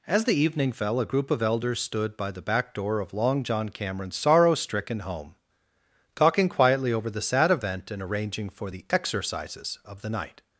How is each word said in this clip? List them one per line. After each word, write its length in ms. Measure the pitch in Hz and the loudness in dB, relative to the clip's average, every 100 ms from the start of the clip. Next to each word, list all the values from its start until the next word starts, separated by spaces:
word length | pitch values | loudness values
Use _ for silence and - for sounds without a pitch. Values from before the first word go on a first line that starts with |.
| - | 0
As 180 | 202 | 0
the 80 | 226 | 2
evening 380 | 160 156 151 135 | 2 2 2 -2
fell, 320 | - 104 123 | 0 0 0
a 40 | |
group 240 | 110 135 143 | 0 -2 0
of 140 | 135 | 0
elders 380 | 110 117 120 117 | 2 2 0 -2
stood 340 | - 110 107 | -4 -2 -2
by 160 | 104 98 | -2 -6
the 100 | 92 | -6
back 340 | 87 113 - | 0 0 -2
door 260 | - 101 107 | -6 -2 -2
of 140 | 92 | -4
Long 280 | 101 120 139 | 0 0 0
John 280 | 123 110 107 | 0 -2 -2
Cameron's 460 | - 98 95 95 - | -4 -6 -4 -6 -2
sorrow 380 | 147 165 170 | 4 6 6
stricken 460 | 160 - 143 - 110 | 4 -2 -4 -2 -6
home, 340 | 92 82 76 - _ _ _ _ _ _ _ | -4 -8 -10 -18 _ _ _ _ _ _ _
talking 340 | - 156 180 185 | 4 4 4 0
quietly 440 | - 127 135 127 | 4 4 4 2
over 180 | 113 107 | 0 -2
the 120 | 104 | -4
sad 280 | - 131 165 | 0 2 4
event 400 | 156 104 92 - | 2 0 -6 -6
and 120 | 98 | -8
arranging 460 | 92 104 107 101 101 | -4 -2 -2 -4 -8
for 220 | - 101 | -6 -8
the 160 | 92 - | -8 -2
"exercises" 880 | 180 - 101 - 80 76 - - - - | 0 0 -4 -2 -6 -8 -10 -12 -12 -14
of 160 | 95 | -10
the 80 | 110 | -4
night. 320 | 110 71 - _ | -4 -6 -12 _